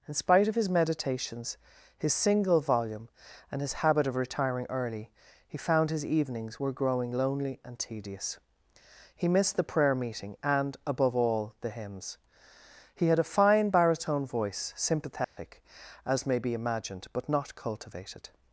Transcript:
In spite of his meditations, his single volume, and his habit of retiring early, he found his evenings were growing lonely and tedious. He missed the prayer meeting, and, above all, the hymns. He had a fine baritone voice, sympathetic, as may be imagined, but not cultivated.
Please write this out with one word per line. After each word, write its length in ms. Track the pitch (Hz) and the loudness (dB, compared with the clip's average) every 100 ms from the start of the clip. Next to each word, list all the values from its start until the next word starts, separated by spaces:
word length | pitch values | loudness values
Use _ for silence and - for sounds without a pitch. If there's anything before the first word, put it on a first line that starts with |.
| - | -6
In 60 | |
spite 320 | 147 - 185 208 | -6 4 6 6
of 80 | |
his 140 | 220 202 | 0 2
meditations, 880 | 180 160 160 139 127 - 117 120 - - - - _ | 2 2 0 -2 -4 -4 -8 -10 -12 -18 -20 -20 _
his 160 | 156 | -2
single 460 | - 208 208 190 165 | 2 2 2 4 2
volume, 500 | 143 120 117 107 113 _ - - - | 4 2 2 -8 -12 _ -20 -20 -8
and 100 | 135 | -6
his 200 | 143 - | -4 2
habit 260 | 156 151 135 | 4 4 2
of 80 | |
retiring 500 | 127 127 - 135 127 - | 0 -2 -2 -2 -2 -4
early, 420 | 131 123 110 107 _ - - _ | -4 -4 -6 -10 _ -20 -20 _
he 100 | 147 | -8
found 340 | - 160 156 | 0 2 2
his 140 | 156 | -2
evenings 560 | 147 156 135 117 113 - | 0 0 0 -4 -8 -4
were 120 | 139 | -4
growing 400 | 131 131 127 120 | 0 0 0 -2
lonely 480 | 123 135 139 139 127 | 0 0 0 -4 -6
and 140 | 127 123 | -14 -12
tedious. 600 | - 110 101 98 - - _ _ _ - - - - | -8 -8 -8 -8 -10 -10 _ _ _ -20 -20 -20 -20
He 120 | _ 175 | _ 2
missed 300 | 180 196 - | 4 2 0
the 60 | |
prayer 300 | 170 160 143 | 0 4 4
meeting, 420 | 131 120 110 101 - | 2 -2 -6 -12 -6
and, 340 | 143 139 139 135 - | 0 0 0 -4 -6
above 300 | 127 131 123 | 2 2 4
all, 380 | 117 110 107 _ | 2 2 -2 _
the 100 | 113 | -8
hymns. 460 | 113 101 98 - - _ _ - - - - - | -6 -10 -10 -12 -16 _ _ -20 -20 -20 -20 -20
He 120 | - 165 | 0 2
had 120 | 160 | 4
a 140 | 160 | 2
fine 380 | - 202 214 214 | 4 6 6 4
baritone 540 | 185 170 160 - 147 | 4 4 2 0 -2
voice, 480 | 135 123 104 - - - | -2 -2 -2 -4 -12 -6
sympathetic, 880 | - 156 139 - 127 - 85 - _ - - - | -2 -2 -4 -6 -6 -6 -14 -16 _ -20 -20 -12
as 220 | - 131 139 | -2 -2 0
may 120 | 123 | 0
be 140 | 120 | 0
imagined, 540 | 117 117 113 - 92 - | -2 -2 -4 -6 -12 -8
but 160 | 127 - | -8 -2
not 260 | 147 135 | -2 -4
cultivated. 720 | - 120 107 - 92 95 - - _ _ | -8 -6 -6 -10 -12 -14 -16 -20 _ _